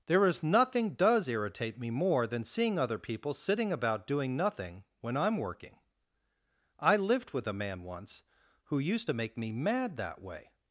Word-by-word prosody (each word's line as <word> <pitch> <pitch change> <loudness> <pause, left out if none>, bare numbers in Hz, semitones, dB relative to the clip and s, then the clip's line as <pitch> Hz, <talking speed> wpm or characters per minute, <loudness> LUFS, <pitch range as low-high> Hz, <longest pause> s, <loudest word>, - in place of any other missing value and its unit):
There 185 +4 +6
is 180 -2 +2
nothing 230 +5 +3
does 215 - +4
irritate 110 0 -3
me 120 -2 -6
more 130 -1 +2
than 120 +1 -4
seeing 225 - +1
other 120 -4 0
people 120 +7 -5
sitting 200 +9 0
about 115 -9 -1
doing 140 -2 -1
nothing 100 - -3
when 120 +2 -5
I'm 210 +9 +2
working. - - -8 1.0
I - - +6
lived 235 +5 +1
with 130 -6 -4
a 105 - -1
man 100 -2 -6
once 90 0 -11 0.4
who 145 - -1
used 215 +11 -1
to - - +1
make 115 -1 -5
me 115 -1 -4
mad 225 - -1
that - - -6
way. - - -13
140 Hz, 180 wpm, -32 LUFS, -, 1.0 s, There